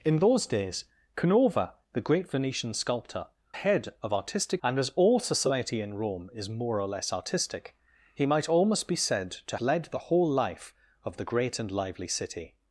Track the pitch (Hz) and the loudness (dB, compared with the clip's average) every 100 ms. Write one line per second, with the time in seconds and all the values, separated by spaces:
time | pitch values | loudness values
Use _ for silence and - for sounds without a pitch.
0 | 160 156 196 254 - 110 95 - - _ | 4 6 6 4 2 -2 -2 -6 -12 _
1 | _ - 170 208 262 120 90 _ _ 127 | _ 0 4 6 6 4 -2 _ _ -6
2 | - 165 185 135 135 - 117 107 - 120 | 2 0 2 -2 -2 -4 -6 -4 -4 -4
3 | - 92 - _ _ - 196 185 - _ | -6 -10 -10 _ _ -4 2 2 0 _
4 | 110 101 - 202 - - 123 131 131 - | -2 -2 -2 -6 -2 -2 0 0 0 4
5 | 190 247 - - - 135 117 113 104 101 | 4 4 2 0 2 0 -2 -4 -4 -4
6 | 107 92 90 110 101 113 120 107 98 98 | -4 -4 -8 -10 -8 -4 -2 -2 -2 -4
7 | - 92 - 175 - 90 - _ _ _ | -4 -6 -2 -4 -2 -8 -12 _ _ _
8 | _ - 139 151 147 170 208 202 - 170 | _ -2 2 2 2 4 4 2 -2 -2
9 | - 107 92 - - 110 120 165 - 127 | 0 -2 -2 -10 -8 -4 0 0 -2 -10
10 | - 170 170 135 107 85 - _ _ _ | 2 2 4 2 0 -4 -16 _ _ _
11 | - - 101 117 123 - 110 98 95 90 | -10 -8 -2 0 0 -4 -4 -2 -4 -6
12 | 90 - 95 - 80 _ _ | -6 -6 -6 -8 -12 _ _